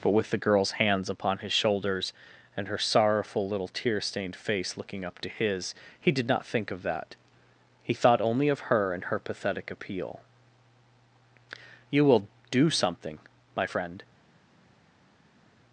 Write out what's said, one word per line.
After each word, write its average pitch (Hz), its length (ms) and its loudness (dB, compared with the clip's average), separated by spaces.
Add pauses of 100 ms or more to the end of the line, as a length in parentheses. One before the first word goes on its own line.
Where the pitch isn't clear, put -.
But 107 100 2
with 110 200 2
the 113 60 0
girl's 101 340 2
hands 101 380 0
upon 95 300 -4
his 101 140 -8
shoulders, 98 600 -2 (440)
and 101 100 -6
her 101 120 -6
sorrowful 107 680 2
little 98 220 -4
tear 107 320 -2
stained 92 340 -6
face 101 400 -4
looking 98 300 -10
up 90 140 -12
to 92 100 -10
his, 98 440 -2 (260)
he - 120 2
did 131 160 -2
not 123 180 0
think 110 260 -4
of 92 120 -8
that. 82 320 -4 (680)
He 120 100 -2
thought 120 280 6
only 120 280 2
of 139 120 -2
her 101 320 2
and 87 120 -6
her 104 140 -4
pathetic - 520 -6
appeal. 90 520 -8 (1700)
"You 143 140 4
will 117 260 6 (200)
do 127 220 4
something, 82 480 -2 (360)
my 98 120 0
friend? 90 400 -6 (1700)